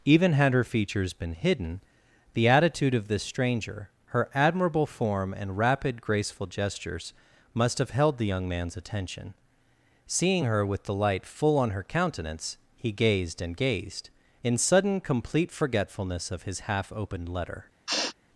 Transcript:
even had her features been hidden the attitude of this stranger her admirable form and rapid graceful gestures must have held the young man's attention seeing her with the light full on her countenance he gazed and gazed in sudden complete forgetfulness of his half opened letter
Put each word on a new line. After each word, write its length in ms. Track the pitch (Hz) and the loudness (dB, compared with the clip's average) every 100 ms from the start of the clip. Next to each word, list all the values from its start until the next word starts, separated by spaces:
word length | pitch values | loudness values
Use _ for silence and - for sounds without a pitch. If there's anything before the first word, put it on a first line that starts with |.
even 300 | - 160 185 | 8 6 8
had 200 | 143 139 | 4 4
her 100 | 127 | 4
features 500 | 117 117 101 101 92 | 2 0 0 0 -2
been 200 | - 85 | -4 -8
hidden 480 | 82 180 156 82 85 _ _ _ _ _ | -2 0 0 -2 -6 _ _ _ _ _
the 140 | 113 113 | 2 6
attitude 480 | 135 165 - 139 | 6 4 2 2
of 120 | 123 101 | 2 0
this 160 | 104 | -4
stranger 680 | - - 123 120 - 101 95 _ | -2 -2 0 0 -4 -10 -14 _
her 240 | _ 123 117 | _ -2 0
admirable 540 | 139 151 180 180 156 147 | 2 2 4 0 0 -2
form 460 | - 113 98 95 | 0 0 0 -2
and 240 | 95 98 95 | -4 -6 0
rapid 440 | 117 135 143 120 | 2 2 -2 -6
graceful 460 | - 104 101 - 95 | -2 0 -2 -8 -8
gestures 680 | - 101 - 87 85 - - _ _ _ | -4 -4 -4 -10 -10 -12 -18 _ _ _
must 240 | 113 120 - | -2 0 0
have 140 | 131 | -2
held 260 | 117 151 127 | 2 0 2
the 80 | |
young 220 | 107 92 92 | -2 0 -2
man's 300 | 87 87 - | -2 -4 -8
attention 580 | - 104 90 - 95 - _ _ _ _ _ _ - | -8 -6 -6 -10 -14 -18 _ _ _ _ _ _ -6
seeing 380 | - 175 185 | -2 2 2
her 220 | 127 107 101 | 2 2 0
with 180 | 101 | -2
the 100 | - | -4
light 320 | 98 104 95 - | 0 0 0 -6
full 320 | - 151 147 | 0 2 4
on 140 | 120 | 0
her 120 | 95 | -2
countenance 720 | - 160 180 - 78 80 - - _ _ | -4 -2 -2 -4 -8 -8 -10 -12 _ _
he 140 | 117 | -6
gazed 500 | 101 113 101 87 - | 2 2 4 0 -4
and 160 | 87 85 | -8 -2
gazed 540 | 131 95 101 - - _ _ _ | 0 0 -4 -14 -16 _ _ _
in 120 | 123 120 | -2 0
sudden 440 | - 185 202 190 | 4 4 4 -2
complete 500 | - 127 - 151 175 | 0 -2 0 -2 -2
forgetfulness 800 | - 151 113 92 - 92 92 - | -2 0 0 -2 -4 -4 -4 -6
of 140 | 90 | -8
his 160 | - 92 | -6 -8
half 320 | - 101 - | -4 -4 -4
opened 360 | 107 101 92 85 | -8 -6 -6 -6
letter 360 | 87 82 - - _ - - - - _ | -6 -6 -10 -16 _ -6 -4 -4 -8 _